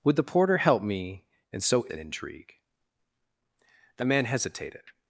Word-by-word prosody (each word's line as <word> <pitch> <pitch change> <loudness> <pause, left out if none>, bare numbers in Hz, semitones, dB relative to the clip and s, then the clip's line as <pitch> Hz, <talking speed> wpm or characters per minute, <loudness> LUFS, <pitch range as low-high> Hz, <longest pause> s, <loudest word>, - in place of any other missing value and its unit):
Would 145 0 +4
the 160 - +2
porter 185 +5 +3
help 115 - +4
me 95 -2 -6 0.3
in - - -9
so 125 -2 +2
an 80 - -9
intrigue? 80 -1 -12 1.4
The 125 - -3
man 135 +1 +3
hesitated. 130 0 -5
125 Hz, 140 wpm, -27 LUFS, 95-145 Hz, 1.4 s, Would